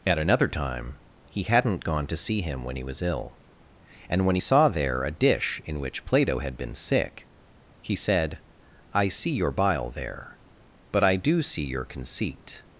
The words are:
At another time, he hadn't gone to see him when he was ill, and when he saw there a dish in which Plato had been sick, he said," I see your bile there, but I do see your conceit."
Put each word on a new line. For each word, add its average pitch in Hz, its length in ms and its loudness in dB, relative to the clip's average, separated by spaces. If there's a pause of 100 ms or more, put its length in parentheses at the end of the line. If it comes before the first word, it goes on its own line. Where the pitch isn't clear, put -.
At 87 120 2
another 85 300 2
time, 64 500 -6 (320)
he 101 140 -6
hadn't 117 420 0
gone 76 240 -2
to - 80 -4
see 107 260 0
him 71 220 -6
when 65 140 -6
he 65 60 -6
was 67 200 -6
ill, 73 380 -4 (680)
and 92 160 2
when 92 120 4
he 92 40 2
saw 139 300 4
there 69 340 0
a 71 80 -2
dish - 540 0
in 76 160 -6
which 67 240 -6
Plato 87 360 0
had 67 180 -6
been 58 160 -6
sick, - 540 0 (520)
he 104 160 -2
said," 80 440 2 (520)
I 101 160 2
see 160 240 2
your 90 180 2
bile 73 400 0
there, 58 480 -10 (540)
but 101 100 4
I 95 140 4
do 156 240 2
see - 240 0
your 65 220 -4
conceit." - 800 -4 (140)